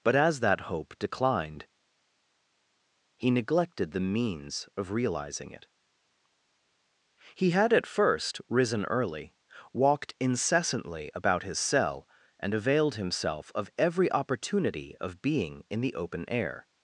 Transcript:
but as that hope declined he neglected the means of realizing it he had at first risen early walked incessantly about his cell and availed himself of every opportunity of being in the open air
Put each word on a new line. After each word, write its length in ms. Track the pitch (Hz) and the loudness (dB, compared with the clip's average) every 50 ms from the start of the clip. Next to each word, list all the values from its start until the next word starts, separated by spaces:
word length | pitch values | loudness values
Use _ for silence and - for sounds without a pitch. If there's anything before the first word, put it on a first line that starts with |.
| _ | _
but 120 | 113 123 | 4 4
as 240 | 139 151 170 160 127 | 6 4 4 2 4
that 220 | 113 104 95 87 | 4 4 4 4
hope 340 | - - 90 80 71 _ - | 2 -4 -4 -4 -6 _ -6
declined 680 | _ - 95 - - 127 131 123 92 80 78 78 73 - _ _ _ _ _ _ _ _ _ _ _ _ _ _ _ _ _ _ _ _ _ _ _ _ _ _ _ _ _ _ | _ -6 -6 -2 0 2 2 2 2 -2 -4 -8 -14 -14 _ _ _ _ _ _ _ _ _ _ _ _ _ _ _ _ _ _ _ _ _ _ _ _ _ _ _ _ _ _
he 140 | _ 110 127 | _ 0 2
neglected 600 | 123 123 113 - 151 175 175 175 _ - 95 78 | 2 2 2 2 2 2 2 0 _ -4 -4 -2
the 240 | 71 92 92 95 98 | 0 -2 0 0 0
means 540 | 113 123 113 87 73 71 73 - - - - _ | 0 0 -2 -4 -6 -8 -10 -10 -10 -12 -8 _
of 160 | - 101 90 | -8 -6 -4
realizing 580 | 101 113 123 110 85 73 73 73 71 - 67 - | -2 -2 0 0 -2 -2 -6 -8 -10 -10 -12 -12
it 160 | - - - _ _ _ _ _ _ _ _ _ _ _ _ _ _ _ _ _ _ _ _ _ _ _ _ _ _ _ _ _ _ _ - - - | -14 -18 -20 _ _ _ _ _ _ _ _ _ _ _ _ _ _ _ _ _ _ _ _ _ _ _ _ _ _ _ _ _ _ _ -20 -20 -2
he 160 | - 190 180 | 2 2 4
had 220 | 165 190 214 233 | 4 4 4 6
at 140 | 240 170 - | 4 4 2
first 540 | - - - 208 151 82 80 - - - - - _ | 0 0 2 4 4 2 2 -2 -6 -8 -8 -6 _
risen 360 | 117 123 127 110 117 104 95 | 2 2 2 2 0 -2 -2
early 500 | - 107 123 123 90 76 76 73 - _ _ _ _ - - - - | -2 -2 -2 -2 -2 -4 -8 -12 -14 _ _ _ _ -20 -20 -20 -10
walked 420 | - 117 131 139 147 143 - - - _ | -2 2 2 2 2 2 -2 -14 -6 _
incessantly 920 | 131 127 123 123 - - 175 170 170 - - 120 - 76 82 80 76 73 _ | 0 0 0 0 0 2 2 2 2 0 -4 -4 -6 -6 -8 -8 -10 -8 _
about 280 | 92 98 101 92 85 | 0 2 2 2 2
his 160 | - 98 85 - | 0 -6 -6 -4
cell 480 | - - - 139 107 78 69 69 - _ _ _ _ _ _ _ | -2 2 2 4 2 2 -2 -6 -12 _ _ _ _ _ _ _
and 140 | - 101 | -4 -2
availed 440 | 104 110 101 131 139 156 156 147 117 | -2 0 2 2 2 4 2 2 0
himself 540 | 110 98 90 - - - 87 78 76 - - - | -2 -4 -4 -4 -2 -2 -4 -4 -4 -10 -6 -6
of 160 | 104 101 - _ - | -6 -6 -4 _ 0
every 320 | 147 175 165 185 180 - | 0 2 4 2 2 2
opportunity 840 | - 139 135 - 131 113 - - - 202 165 107 - 80 69 71 - - | 2 0 0 -2 -4 -4 -4 -2 0 0 0 0 -2 -4 -10 -10 -10 -8
of 220 | - 92 92 - | -8 -8 -8 -4
being 420 | - 135 160 135 92 73 71 71 - _ | -2 0 0 0 -2 -2 -6 -14 -10 _
in 100 | 101 113 | -4 -2
the 140 | 123 135 - | -2 -2 -2
open 300 | - 87 85 - 85 - - | -4 -6 -6 -6 -8 -6 -2
air 380 | 117 123 101 71 62 - - _ _ _ | -2 -2 -2 -2 -4 -8 -16 _ _ _